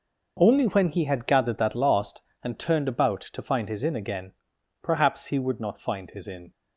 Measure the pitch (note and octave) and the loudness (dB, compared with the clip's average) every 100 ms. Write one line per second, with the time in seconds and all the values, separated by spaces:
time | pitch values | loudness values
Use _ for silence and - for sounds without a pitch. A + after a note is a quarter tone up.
0 | _ _ _ - F#3 C#4 A#3+ G3+ F3+ F3 | _ _ _ 4 6 6 4 2 2 0
1 | C#3+ C#3 - C3+ A#2+ G#2+ A2 A#2+ C#3 G#2 | 0 -2 2 2 2 0 -2 2 2 2
2 | G#2 - _ _ - A#2 - D#3+ C3+ A#2+ | 0 -10 _ _ -8 -6 0 0 0 0
3 | C3 G2 - - - C3 G#2+ G#2 C#3+ C3 | 0 0 -8 -12 -2 -2 -2 -4 -2 -4
4 | G2+ G2 F#2 _ _ _ _ _ - D#3 | -4 -6 -8 _ _ _ _ _ -4 2
5 | D3 - - C#3+ C3 A2+ G#2+ - - G2 | 2 2 -2 -2 -2 -2 -6 -6 -6 -6
6 | F#2 G2+ F#2 F2+ F2 _ _ | -8 -12 -10 -12 -14 _ _